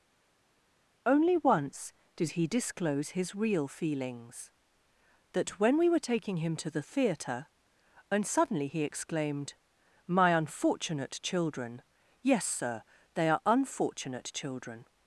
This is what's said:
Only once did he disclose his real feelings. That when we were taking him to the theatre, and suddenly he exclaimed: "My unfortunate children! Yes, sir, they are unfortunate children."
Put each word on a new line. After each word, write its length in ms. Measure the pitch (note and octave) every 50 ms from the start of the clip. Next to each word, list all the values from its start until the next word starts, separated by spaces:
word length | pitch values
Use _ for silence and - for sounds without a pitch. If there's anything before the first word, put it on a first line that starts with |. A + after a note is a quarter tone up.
| _ _ _ _ _ _ _ _ _ _ _ _ _ _ _ _ _ _ _ _ _
Only 320 | A#3+ C4+ D4 D#4+ F4 F4+
once 560 | E4 - C#4 A3+ D#3+ C#3+ C3+ - - - - _ _ _ _ _
did 140 | - F3+ D3+
he 140 | - E3+ E3
disclose 640 | D#3 A3 B3 - - - - F#3 D#3 C#3+ C#3 D3+ -
his 240 | - F#3 F#3 F3 -
real 340 | G3 A3 A3+ G3+ E3 C#3+
feelings. 840 | C3+ - - F3+ D#3 D3 C3+ C3 B2+ B2 A#2 A#2 A#2+ - - - - _ _ _ _ _ _ _ _ _ _ _ _ _ _ _ _
That 280 | - F#3 E3+ - - -
when 180 | G#3 A3+ C#4
we 100 | D#4 F4
were 120 | F4 E4+ D#4
taking 380 | - - A#3+ A3+ - - F#3+
him 200 | E3 D#3+ E3+ D#3+
to 120 | D3+ - D#3+
the 120 | - D3+
theatre, 680 | D3 - - C#4 C4 A3 F3 - - - B2 A#2+ - _ _ _ _ _ _ _ _ _ _ - _ _
and 140 | G3 G#3 G3+
suddenly 420 | - - - - - A3 D3+ C#3+
he 160 | C3+ - D#3+
exclaimed: 720 | D3+ C#3+ - - - - E3+ D#3+ D3+ D3 C#3+ C#3+ C#3+ - - _ _ _ _ _ _ _ _ _ _
"My 240 | - F3 F#3 F#3 F3
unfortunate 880 | E3+ E3 D#3 C#3+ - - - D#4+ - - - - E3 C#3 C3 - - -
children! 640 | - - F#3+ F3+ E3+ D#3 - C3+ B2 A#2 A#2+ B2 _ _ _ _ _ _ _ _
Yes, 240 | - C4 C4+ F#3 -
sir, 360 | - - - - A#2+ A#2 G#2+ - _ _ _ _ _ _
they 160 | E3+ E3 D#3+
are 120 | D#3 - _
unfortunate 840 | G#3 A3+ C4+ C4+ - - - E3+ B2+ - - - C#3 B2+ A#2 - - -
children." 540 | - - C#3+ C3 B2+ - B2+ A#2 A2+ - _ _ _ _